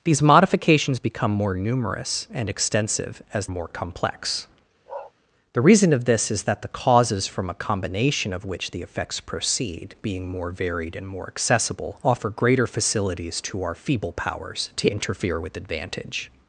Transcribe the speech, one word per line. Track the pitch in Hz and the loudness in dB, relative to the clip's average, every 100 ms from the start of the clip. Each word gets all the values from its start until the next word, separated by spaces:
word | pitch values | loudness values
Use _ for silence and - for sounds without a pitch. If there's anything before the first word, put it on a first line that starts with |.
These | - 139 | 2 4
modifications | 147 151 185 196 - 151 - 123 | 8 8 8 4 6 4 4 0
become | - - 113 | -2 0 0
more | 101 104 | 2 2
numerous | 92 104 131 107 - - - - | 0 -2 -2 -2 -4 -4 -6 -6
and | 196 110 | -6 -4
extensive | - - 110 107 - 92 - - | -4 0 0 0 -2 -6 -10 -6
as | 107 | -4
more | 95 90 82 | -4 -6 -6
complex. | - 87 - 95 - - - - _ _ _ _ - - _ _ _ _ | -8 -8 -2 -4 -4 -6 -6 -8 _ _ _ _ -12 -12 _ _ _ _
The | 120 | 4
reason | 139 214 185 | 8 8 8
of | 131 123 | 4 4
this | 113 - | 2 0
is | 107 | -2
that | - 104 | -2 -4
the | - | -6
causes | - - 120 120 98 - | -2 4 6 6 0 -2
from | - 92 | -4 -6
a | |
combination | 85 - 101 90 92 135 - 110 | -6 -4 -2 -2 0 0 0 -4
of | 90 95 | -4 -6
which | 87 - | -8 -6
the | 90 | -8
effects | 82 - 90 - | -8 -8 -6 -8
proceed | - 85 - - 120 80 - - | -8 -6 -2 -2 -4 -8 -14 -8
being | 110 92 92 | -6 -6 -6
more | 90 87 | -6 -6
varied | 87 92 87 82 95 | -4 -4 -2 -6 -8
and | 98 | -10
more | 95 92 | -10 -10
accessible, | - - 117 - - 80 - 135 | -6 0 2 2 -4 -8 -2 0
offer | 120 107 | 0 -2
greater | 107 120 127 117 | 0 2 4 2
facilities | - - 110 98 87 85 - | -2 -2 0 -2 -4 -6 -8
to | - 98 | -8 -6
our | 87 85 | -6 -6
feeble | - 123 87 | -2 -2 -2
powers | - - - 90 - - - | -4 -6 -6 -10 -8 -8 0
to | - | 0
interfere | 104 - 95 98 82 | 0 -4 -2 -2 -2
with | 82 92 | -4 -8
advantage. | 92 80 82 - - - - _ | -8 -8 -6 -8 -8 -10 -10 _